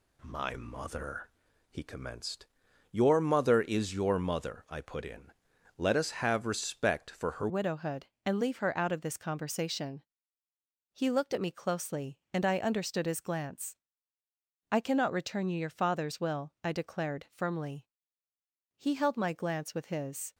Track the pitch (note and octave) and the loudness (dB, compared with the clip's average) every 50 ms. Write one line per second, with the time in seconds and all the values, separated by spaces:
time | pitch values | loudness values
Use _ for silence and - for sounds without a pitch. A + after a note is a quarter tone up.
0 | _ _ _ _ - D#2+ D#2+ D2 C2+ C2 B1+ B1+ A#1+ A#1 B1 C2+ - - - D2+ | _ _ _ _ -16 -10 -6 -4 -4 -4 -4 -6 -10 -10 -10 -10 -10 -8 -8 -8
1 | C#2+ C#2 - - - _ _ _ _ _ _ _ _ _ _ - - - - - | -8 -8 -8 -10 -12 _ _ _ _ _ _ _ _ _ _ -12 -10 -10 -12 -10
2 | B1+ B1 A#1 A#1+ - - - _ - _ _ _ _ _ _ _ _ _ - G2+ | -10 -10 -10 -10 -10 -10 -10 _ -16 _ _ _ _ _ _ _ _ _ 2 4
3 | A#2+ C#3 D#3 E3 D#3+ D3+ D3+ D3 C3+ B2+ A#2+ A2+ - - A2 A2 G#2+ F#2+ F#2+ F#2+ | 6 6 6 6 4 4 2 4 6 6 6 6 6 2 0 0 0 0 -2 2
4 | G2 G2 G2 F#2 F2+ F2+ F2 D#2+ - - - - - - D#2 D#2 - - - D2+ | 2 4 4 4 2 0 0 0 -2 -6 -10 -10 -14 -10 -10 -10 -10 -6 -8 -8
5 | C#2+ C#2 A1+ - - - _ _ _ _ _ _ _ - _ - E2+ F#2+ A2+ D3 | -8 -8 -12 -14 -18 -20 _ _ _ _ _ _ _ -20 _ 0 2 4 4 4
6 | D#3+ - - - - A#2 A#2 A2 A#2 A2+ G#2 - - - - _ - A2 E2 D2 | 2 0 -4 -2 0 2 2 2 0 -2 -2 -2 -4 -6 -4 _ 2 2 2 2
7 | _ - - - - E2 - - G2+ A2 F3+ G3 G3+ F#3 D#3+ D3+ D#3+ D#3 C#3+ C3+ | _ -14 -8 -4 -4 -4 -2 0 -2 0 0 0 0 0 -2 -2 -4 -6 -6 -6
8 | - _ _ _ _ G3 G3 G3+ A3+ B3+ B3+ - G#3 F#3 - - F3 F3 F3+ D#3+ | -10 _ _ _ _ 0 2 2 2 0 0 0 0 0 2 2 0 0 0 -2
9 | - D#3 - - - D#3+ D#3 D3 D3+ D3 - - E3 E3 - - D3+ C3+ C#3 C#3+ | -2 -6 -6 -4 -6 -6 -4 -4 -4 -4 -2 -2 -2 -2 -2 -4 -6 -6 -8 -12
10 | _ _ _ _ _ _ _ _ _ _ _ _ _ _ _ _ _ _ _ - | _ _ _ _ _ _ _ _ _ _ _ _ _ _ _ _ _ _ _ 0
11 | C4 C4 B3 C4+ C#4+ _ - - F#3+ F3 - - - F#3 F3 F3 - - - D3 | 2 4 4 4 2 _ 0 0 0 -2 -4 -2 -2 0 0 0 -2 -4 -4 -4
12 | C#3 C3+ C#3 _ _ _ - F#3 F#3+ F#3+ F#3+ F#3+ - A3+ A3 G#3 F3+ - - F3+ | -4 -6 -10 _ _ _ 0 2 2 4 2 2 2 0 0 0 -2 0 -2 0
13 | E3 E3 E3 - _ - E3+ D#3+ D3 C#3 - - - - - _ _ _ _ _ | 0 0 -2 -2 _ -4 -4 -2 -4 -6 -8 -8 -10 -10 -10 _ _ _ _ _
14 | _ _ _ _ _ _ _ _ _ _ _ _ _ _ G3+ A3+ - - C4+ C4+ | _ _ _ _ _ _ _ _ _ _ _ _ _ _ 2 2 4 4 4 4
15 | B3+ - - F3+ F3 - - G3+ F#3+ F#3 F3 E3 D#3+ D#3 - - F3+ F3 F3+ E3+ | 4 4 2 0 -2 -2 -2 -2 0 0 0 0 -2 -4 0 0 2 2 2 2
16 | D#3 D3+ - - F3 E3 D3+ C#3+ C#3 D3+ _ _ - E3+ E3 F3 E3 - - - | -2 -4 -2 -2 0 0 0 -2 -4 -8 _ _ -4 -2 -2 -2 -4 -4 -2 -2
17 | D#3+ D3+ C#3+ C#3 - _ _ - F#3 F3 F3 E3 D3+ C#3+ C#3 D3 - _ _ _ | -2 -2 -2 -4 -8 _ _ -4 -2 -2 0 -2 -4 -4 -6 -10 -12 _ _ _
18 | _ _ _ _ _ _ _ _ _ _ _ _ _ _ _ _ - C#4+ C#4+ - | _ _ _ _ _ _ _ _ _ _ _ _ _ _ _ _ 0 0 2 4
19 | - - - A3+ F#3+ F3 E3 - F3 E3+ E3 D#3 D#3 - - E3 D#3 - F3 D3+ | 2 2 2 2 0 0 0 0 0 0 0 -2 -4 -4 -6 -6 -4 -2 -4 -2
20 | C#3+ C3+ C#3 - - - _ | -2 -4 -6 -8 -10 -8 _